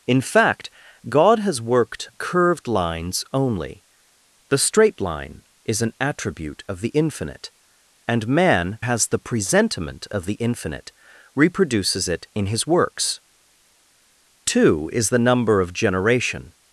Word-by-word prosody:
In 125 +2 +3
fact, 225 +10 +2 0.4
God 225 +2 +6
has 190 - -2
worked 120 0 -1
curved 175 -6 0
lines 85 -4 -2
only: 130 -10 -3 0.7
the 140 - +3
Straight 215 +9 +4
Line 75 -5 -7 0.2
is 115 0 -2
an 115 0 -2
attribute 85 - -5
of 100 -3 -9
the 115 - -3
Infinite; 150 - -4 0.5
and 120 -1 -1
man, 125 - +2
has 120 -2 +1
the - - -2
presentiment 110 - -1
of 105 -5 -5
the 105 +2 -4
Infinite, 120 +1 -6 0.4
reproduces 125 - +2
it 85 - -5
in 105 -2 -3
his 110 +1 -1
works. - - +1 1.2
Two 75 +1 +3
is 115 -5 +1
the 125 - +2
number 120 -4 +3
of 90 -1 -4
generation. 95 - 0
115 Hz, 130 wpm, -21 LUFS, 95-135 Hz, 1.2 s, God